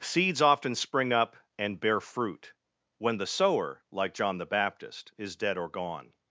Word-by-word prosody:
Seeds 175 -3 +2
often 145 -3 +6
spring 130 +1 +1
up 115 -1 +3 0.2
and 105 -2 -3
bear 110 -1 +3
fruit, - - -6 0.4
when 115 -1 0
the 95 -2 -4
sower, 190 - +1
like - - -3
John 95 -2 -1
the 85 - -7
Baptist, 100 -1 -2
is 100 -4 -9
dead 95 +2 -1
or 85 -1 -5
gone. 85 -7 -8
105 Hz, 170 wpm, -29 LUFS, 90-130 Hz, 0.4 s, often